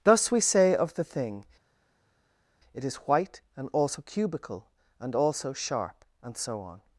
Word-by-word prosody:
Thus 225 +2 +7
we 240 - +5
say 190 -3 +6
of 165 0 0
the 170 - -1
thing," 115 -10 -7 1.3
it - - -10
is 135 -2 -4
white, 150 +7 +1
and 135 0 -9
also 145 0 +1
cubical, 175 -1 -5 0.3
and 125 0 -8
also 145 -1 +1
sharp," - - -5 0.2
and 120 -1 -13
so 110 -4 -5
on. 90 +1 -16
145 Hz, 155 wpm, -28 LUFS, 125-180 Hz, 1.3 s, Thus